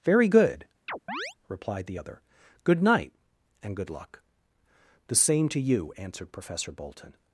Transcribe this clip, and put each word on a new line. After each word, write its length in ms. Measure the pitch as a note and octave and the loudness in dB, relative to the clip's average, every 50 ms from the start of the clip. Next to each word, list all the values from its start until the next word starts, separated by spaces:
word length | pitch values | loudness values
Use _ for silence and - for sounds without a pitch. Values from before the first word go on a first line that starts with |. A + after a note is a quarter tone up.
| _ | _
"Very 240 | E3 F#3+ A#3+ A#3+ | 4 4 4 4
good," 380 | G3 F#3 A3 G3+ - C#2 C2+ - _ _ _ _ - - - _ - - E4+ - - - _ _ _ | 8 8 6 6 6 0 -4 -12 _ _ _ _ -10 -10 -10 _ -10 -10 -10 -10 -12 -18 _ _ _
replied 380 | G2 F#2+ - - G2+ F#2+ F#2 | -10 -8 -6 -6 -6 -6 -6
the 120 | - F#2 | -8 -10
other. 260 | F2 E2 - E2 - _ _ _ _ _ _ _ _ _ | -10 -10 -12 -16 -16 _ _ _ _ _ _ _ _ _
"Good 160 | - F3 E3 | 2 2 4
night 320 | F#3 G#3+ A#3 G3 D2+ C2 _ _ _ _ _ _ _ _ _ _ | 6 4 4 2 0 -6 _ _ _ _ _ _ _ _ _ _
and 140 | - G#2 G2 | -8 -8 -6
good 140 | F#2 F#2 D#2+ | -6 -6 -8
luck." 320 | D#2+ C#2+ - _ - - _ _ _ _ _ _ _ _ _ _ _ _ _ _ _ _ _ | -8 -12 -12 _ -20 -20 _ _ _ _ _ _ _ _ _ _ _ _ _ _ _ _ _
"The 80 | - A#2+ | 0 2
same 320 | - - - D#3 D#3 D#3 D3 | 2 4 4 4 2 2 0
to 100 | - D3 | 0 -2
you," 340 | C3+ C3 B2+ G#2 D#2+ D2 - | 2 2 2 2 0 -6 -10
answered 400 | - G2 F#2 - - F#2 - - | -12 -12 -12 -10 -12 -14 -14 -14
Professor 380 | G2 - - F2+ E2 - - | -16 -12 -10 -10 -8 -8 -10
Bolton. 440 | D2 - D2 C#2+ C#2+ - - - - _ _ _ | -10 -12 -12 -14 -14 -16 -20 -20 -20 _ _ _